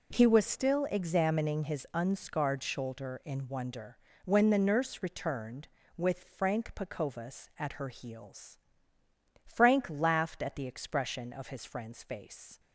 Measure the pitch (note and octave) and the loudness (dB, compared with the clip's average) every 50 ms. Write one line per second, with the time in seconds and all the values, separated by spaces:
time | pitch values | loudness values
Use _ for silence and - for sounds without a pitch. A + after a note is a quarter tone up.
0 | _ _ - - A#3+ A#3 A3 A3 G3+ - - - C4 C4 C#4 C#4+ C#4+ - - G3+ | _ _ 4 6 8 8 8 6 6 4 -4 0 2 2 2 2 0 -2 -2 -2
1 | F3+ E3 E3 F3 D#3+ D#3+ D#3+ D#3+ D3+ D3+ D3+ D3+ D3+ C3+ D#3 C3+ - - - E3 | -2 2 2 4 4 4 2 2 2 0 0 -2 -2 -2 -4 -6 -6 -4 -2 0
2 | F3 F#3 G3 - - - - D#3+ D3 C#3 C#3 C3 - - - - C3 C3 C3 - | 0 0 0 -2 -4 -6 -2 0 0 0 0 -2 -4 -6 -4 -4 -4 -4 -6 -6
3 | C3+ B2+ B2+ C3 _ D#3 C#3 C3+ C3+ A#2+ C3+ C3 B2 B2+ A#2+ B2 G#2+ A2 A#2+ _ | -8 -8 -8 -8 _ -6 -6 -6 -6 -6 -6 -4 -4 -6 -6 -8 -12 -12 -16 _
4 | _ _ - _ - F3+ F#3+ G#3 G#3+ G#3+ G#3+ G3+ G3 G3 G#3 A#3+ C4+ - - - | _ _ -20 _ -2 2 4 6 6 6 6 6 4 4 4 2 0 -2 -6 -6
5 | - F3 _ - - E3 C#3 A#2 A2 A2 A#2+ C#3 D#3 - _ _ _ _ _ - | -6 -6 _ -4 -4 -4 -2 -2 -6 -8 -10 -12 -14 -16 _ _ _ _ _ 0
6 | E3+ F3+ F3 - - - - - G3 F#3+ G3+ A3+ A3+ - - - G3 - - - | 0 0 0 -2 -8 -20 -4 -2 0 2 2 0 -2 -4 -8 -8 -8 -8 -2 -2
7 | D#3+ C#3+ B2 A#2+ A2+ B2+ - - - - _ - D#3 C#3+ - - C#3 C3 B2 - | -2 -2 -2 -6 -10 -10 -12 -14 -18 -20 _ -6 -6 -6 -4 -6 -8 -8 -8 -10
8 | - A#2+ A2+ A2+ A2+ G2 - - - - - _ _ _ _ _ _ _ _ _ | -12 -12 -10 -12 -14 -16 -18 -18 -20 -20 -20 _ _ _ _ _ _ _ _ _
9 | _ _ _ _ _ _ _ - _ - - - A#3 A#3+ C4 C#4 B3+ - D#3 C#3+ | _ _ _ _ _ _ _ -20 _ -14 4 6 8 8 8 6 2 -4 -2 0
10 | D#3 D#3+ D#3+ D#3+ D#3+ - - - B2+ C3+ - - C3+ B2+ - - - - - C#3+ | 2 2 4 2 0 -2 -4 -6 -6 -4 -4 -6 -6 -6 -8 -10 -12 -2 -2 -2
11 | B2+ - - C3 A#2+ A#2+ A#2+ C3+ C3 - C#3 B2 - - - B2+ A2+ A2+ A#2 - | -2 -2 -6 -8 -8 -10 -10 -12 -10 -10 -10 -12 -12 -10 -10 -10 -10 -10 -14 -16
12 | - - A#2+ G#2 - - - - - - - _ _ _ | -10 -10 -10 -10 -10 -16 -18 -18 -18 -20 -20 _ _ _